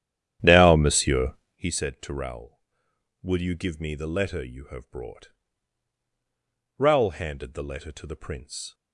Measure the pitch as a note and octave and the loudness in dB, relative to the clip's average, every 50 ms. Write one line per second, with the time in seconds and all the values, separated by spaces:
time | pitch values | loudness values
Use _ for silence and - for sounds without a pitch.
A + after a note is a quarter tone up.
0 | _ _ _ _ _ _ _ _ - F2 F2 F2+ F2+ F2 E2 D2+ D2 D2 - - | _ _ _ _ _ _ _ _ 6 8 10 10 10 10 8 6 6 2 2 0
1 | - D2+ C2+ B1+ B1+ C2+ - _ _ _ _ _ - F2 - - - C#2 C2 _ | 0 0 0 0 -2 -4 -6 _ _ _ _ _ -8 -8 -6 -6 -8 -8 -8 _
2 | - - D2 C#2 C2 B1+ B1 A#1+ A#1+ A#1 _ _ _ _ _ _ _ _ _ _ | -14 -12 -10 -10 -10 -10 -12 -14 -18 -20 _ _ _ _ _ _ _ _ _ _
3 | _ _ _ _ - F#2 F#2 F2+ F2+ F2+ F2 E2 - F#2 D#2+ D#2 D#2+ D2+ D2+ C#2+ | _ _ _ _ -4 -4 -2 -2 -2 -4 -6 -4 -6 -6 -6 -6 -8 -8 -6 -6
4 | D#2 D#2 E2 G2 G2 F2 F#2 D#2+ C2 B1+ B1 C2 C#2 - - B1 - _ - B1+ | -6 -6 -4 -4 -4 -4 -6 -10 -10 -10 -14 -18 -18 -16 -16 -16 -16 _ -14 -14
5 | A#1+ A1 - - - _ _ _ _ _ _ _ _ _ _ _ _ _ _ _ | -14 -14 -16 -20 -20 _ _ _ _ _ _ _ _ _ _ _ _ _ _ _
6 | _ _ _ _ _ _ _ _ _ _ _ _ _ _ _ - C3 D3 D#3 C#3 | _ _ _ _ _ _ _ _ _ _ _ _ _ _ _ 0 2 2 2 2
7 | A#2 F#2+ - - F#2 D#2 C#2+ C2 C2 C2 D2 D2+ C#2+ C#2+ C2+ C#2+ - D#2 C#2+ - | 0 -2 -2 -6 -10 -10 -8 -10 -14 -14 -12 -12 -10 -10 -12 -12 -12 -16 -16 -16
8 | - D2+ D2+ - - - D#2 C2 C2 _ - - - - _ _ _ _ | -14 -14 -14 -14 -12 -12 -12 -12 -12 _ -16 -14 -14 -16 _ _ _ _